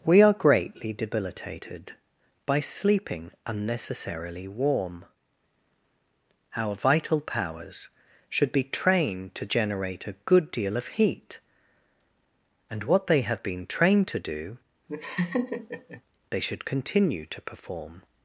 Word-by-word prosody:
We 185 +6 +10
are 210 0 +9
greatly 140 - +3
debilitated 105 -3 -6 0.6
by 140 +1 +3
sleeping 190 - 0 0.2
unnecessarily 95 -5 -3
warm. 95 -6 -1 1.5
Our 110 -2 -1
vital 145 +8 +3
powers 85 - -5 0.4
should 145 - +1
be 140 -2 +3
trained 135 - +1
to - - -2
generate 100 -4 -1
a 100 - -7
good 180 -4 +6
deal 100 -3 -2
of 120 +9 -5
heat; 215 -4 +1 1.3
and 105 -1 -7
what 190 - +3
they 160 -5 +5
have 120 -1 -3
been 90 -2 -5
trained 190 +3 +5
to - - -3
do, 80 +9 -7 1.7
they - - -2
should - - -3
continue 135 - +1
to - - -10
perform. 80 +4 -11
115 Hz, 110 wpm, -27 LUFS, 95-155 Hz, 1.7 s, We